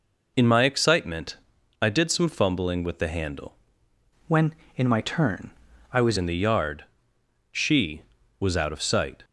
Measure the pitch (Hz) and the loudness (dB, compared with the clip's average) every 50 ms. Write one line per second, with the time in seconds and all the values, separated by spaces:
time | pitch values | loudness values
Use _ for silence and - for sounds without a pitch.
0 | _ _ _ _ _ _ _ 131 120 117 117 117 127 139 139 - - 156 160 175 | _ _ _ _ _ _ _ 2 4 4 6 4 4 2 0 0 2 2 2 2
1 | - 85 82 80 76 - - - _ _ _ _ _ _ _ _ 110 110 104 160 | 0 -6 -8 -8 -10 -12 -16 -20 _ _ _ _ _ _ _ _ -2 0 2 0
2 | 170 165 - - 175 160 - - 107 95 90 87 90 90 90 87 87 85 80 - | 0 0 0 -2 -2 -2 2 0 0 2 2 -2 -2 -2 -2 -2 -4 -4 -4 -4
3 | 87 80 80 85 78 73 71 67 - - _ _ _ _ _ _ _ _ _ _ | -6 -4 -4 -6 -6 -6 -8 -10 -14 -16 _ _ _ _ _ _ _ _ _ _
4 | _ _ _ _ _ - 165 156 160 151 - _ _ _ _ - 131 127 117 110 | _ _ _ _ _ 0 2 2 2 2 -2 _ _ _ _ -2 2 2 2 0
5 | - - - - 156 113 90 - - - - - - _ - - - _ - 127 | 0 -2 -2 0 0 0 0 -4 -10 -16 -18 -20 -20 _ -20 -20 -20 _ 0 2
6 | 120 117 107 98 87 85 87 87 98 110 113 98 78 76 76 76 - _ _ _ | 2 2 2 0 -2 -2 -2 0 0 2 2 0 0 -2 -6 -10 -16 _ _ _
7 | _ _ _ _ _ _ _ _ _ _ _ - - - 156 139 101 78 76 76 | _ _ _ _ _ _ _ _ _ _ _ -6 -2 2 2 2 0 -2 -6 -14
8 | - _ _ _ _ _ _ _ 101 95 87 87 78 76 73 - - - - 104 | -18 _ _ _ _ _ _ _ -2 0 0 0 -2 -2 -4 -6 -4 -2 0 -2
9 | 80 67 - _ - _ | -2 -2 -8 _ -20 _